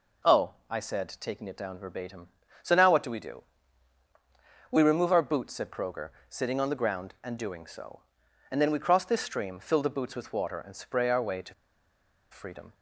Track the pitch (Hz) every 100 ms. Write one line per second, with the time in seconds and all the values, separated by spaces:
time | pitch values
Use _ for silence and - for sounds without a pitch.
0 | _ _ 170 123 90 _ _ 113 - 104
1 | 95 - - 104 101 - 98 92 95 92
2 | 92 95 87 _ _ - - 175 185 160
3 | 131 113 76 62 _ _ _ _ _ _
4 | _ _ _ _ _ - - 165 151 156
5 | 175 175 135 143 117 - 107 - 95 82
6 | 76 - _ - 123 131 139 139 113 92
7 | 95 - 123 117 110 87 82 - - -
8 | _ _ _ _ _ 143 147 147 - 185
9 | - 233 - 127 98 92 - 160 139 131
10 | 123 127 - 110 87 85 98 92 - 127
11 | 123 123 110 92 92 - _ _ _ _
12 | _ _ _ - 98 85 92 _